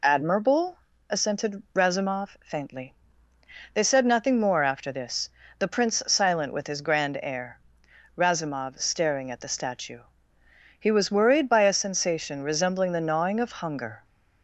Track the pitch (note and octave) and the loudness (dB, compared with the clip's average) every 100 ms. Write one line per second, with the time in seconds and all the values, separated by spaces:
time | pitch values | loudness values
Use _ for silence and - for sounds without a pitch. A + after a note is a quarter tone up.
0 | C#3+ C#3+ D#3 G3+ G#3+ D4 F4+ F4+ _ _ | 4 2 2 2 4 2 2 -6 _ _
1 | _ G#3 G#3+ G#3 A3 G3+ - F#3+ F#3 F3+ | _ -4 -2 -2 -4 -6 -4 2 2 2
2 | G3 F#3+ G3 - - D#3 C#3 C3 B2+ _ | -2 -4 -6 -14 -8 -8 -6 -12 -14 _
3 | _ _ _ _ _ - - G#3 G#3 C4 | _ _ _ _ _ -20 -4 0 4 4
4 | B3 A#3 C4+ B3 G#3 E3+ C#3 C3+ C#3 C3 | 4 2 4 2 4 4 2 0 -6 -8
5 | B2 - - _ - - G3 - A#3 - | -8 -8 -8 _ -20 -6 -4 0 0 0
6 | - - G3 E3+ C#3+ C#3+ D3 D3 D3 D3+ | 0 2 2 2 -2 -6 -6 -6 0 0
7 | C#3+ C#3 C#3+ B2+ B2 - _ _ _ - | 0 -4 -6 -8 -10 -18 _ _ _ -20
8 | - - F3 E3 D#3 C#3 C3 C3+ - F3 | -20 -2 0 0 -4 -6 -8 -6 -6 0
9 | D#3+ C#3 C3 A#2+ C3 - C3+ B2 - A#2+ | 0 0 -6 -10 -8 -6 -6 -8 -12 -16
10 | - _ _ _ _ _ - _ G#3 G#3+ | -18 _ _ _ _ _ -20 _ 0 2
11 | F#3+ G3+ A3 D4 C4+ A3+ G3+ F#3+ G3 F#3 | 2 2 4 4 4 4 4 2 -4 -2
12 | F#3 D#3+ - C#3+ C#3+ D#3 F#3 F#3 F#3 F3 | -2 -2 -6 -6 -4 0 0 0 0 0
13 | D#3+ D#3 F3 G#3+ A#3+ - E3+ C#3+ A#2 G#2+ | 0 0 0 -2 -4 -6 -8 -6 -8 -12
14 | _ _ _ _ | _ _ _ _